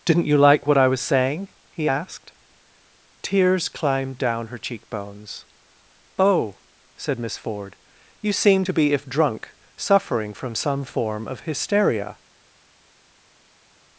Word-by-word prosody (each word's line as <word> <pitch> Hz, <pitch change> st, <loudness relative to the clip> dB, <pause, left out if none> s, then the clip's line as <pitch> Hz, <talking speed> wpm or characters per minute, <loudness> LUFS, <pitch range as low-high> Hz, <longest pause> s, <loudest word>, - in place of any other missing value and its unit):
"Didn't 170 Hz, 0 st, +3 dB
you 150 Hz, 0 st, +4 dB
like 145 Hz, 0 st, +7 dB
what 145 Hz, -1 st, +4 dB
I 130 Hz, -1 st, +7 dB
was 130 Hz, 0 st, 0 dB
saying?" 140 Hz, +7 st, 0 dB, 0.2 s
he 155 Hz, -3 st, -2 dB
asked. 145 Hz, +7 st, -4 dB, 0.9 s
Tears 185 Hz, -2 st, +2 dB
climbed 135 Hz, -3 st, -2 dB
down 115 Hz, -3 st, -2 dB
her 125 Hz, 0 st, -10 dB
cheekbones. 105 Hz, -3 st, -9 dB, 0.7 s
"Oh!" 190 Hz, -, +3 dB, 0.4 s
said -, -, -4 dB
Miss 115 Hz, -2 st, -5 dB
Ford. 100 Hz, -3 st, -8 dB, 0.4 s
"You 210 Hz, -1 st, -1 dB
seem 195 Hz, -1 st, +4 dB
to 185 Hz, 0 st, -2 dB
be 150 Hz, -2 st, +3 dB
if 145 Hz, 0 st, -1 dB
drunk 135 Hz, -3 st, -1 dB, 0.3 s
suffering 120 Hz, -, +1 dB
from 120 Hz, -1 st, -8 dB
some 140 Hz, +1 st, -1 dB
form 110 Hz, -2 st, -4 dB
of 130 Hz, -, -8 dB
hysteria." 150 Hz, -, 0 dB
135 Hz, 130 wpm, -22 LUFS, 115-165 Hz, 0.9 s, like